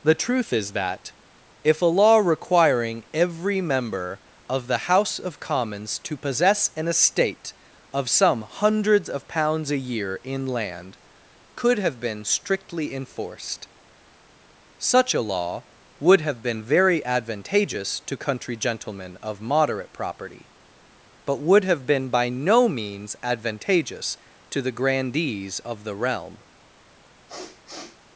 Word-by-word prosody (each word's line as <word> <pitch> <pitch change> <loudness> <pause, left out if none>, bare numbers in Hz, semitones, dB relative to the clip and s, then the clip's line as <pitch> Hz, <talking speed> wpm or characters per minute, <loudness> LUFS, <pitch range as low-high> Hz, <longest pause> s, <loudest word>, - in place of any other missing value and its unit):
The 160 +1 +6
truth 250 +4 -1
is 100 -2 -1
that, 95 -2 -4 0.5
if 155 +1 +3
a 175 - +5
law 205 +6 +7
requiring 160 - +3
every 175 +4 0
member 120 - -3 0.3
of 130 -1 -2
the 125 - -2
House 195 +3 +3
of 175 -5 -8
Commons 105 -3 -3
to 160 -5 -7
possess 175 +10 +3
an 155 +1 -4
estate 170 - +3 0.4
of 135 -2 -2
some 165 - +5
hundreds 210 - +2
of 140 - -7
pounds 155 -1 -1
a 145 - 0
year 110 -8 -4
in 135 +1 -5
land 95 -7 -6 0.6
could 245 -1 +2
have 170 - -2
been 110 -3 -5
strictly 170 - -1
enforced, 135 -1 -8 1.1
such 255 0 +4
a - - +1
law 90 -5 -4 0.3
would 180 +4 +7
have 145 -6 -4
been 115 -2 -3
very 170 - +4
advantageous 125 - -1
to 140 - -7
country 125 -4 -4
gentlemen 100 -5 -5
of 105 -2 -8
moderate 145 +8 0
property, - - -9 0.8
but 140 +1 -2
would 195 +6 +7
have 175 -8 0
been 130 -1 +1
by 120 0 +2
no 190 - +4
means 105 - -6
advantageous 125 - -1 0.3
to 140 - -3
the 130 - -2
grandees 130 - -1
of 115 -3 -10
the 105 -2 -7
realm. 125 +4 -4
135 Hz, 130 wpm, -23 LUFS, 115-175 Hz, 1.1 s, law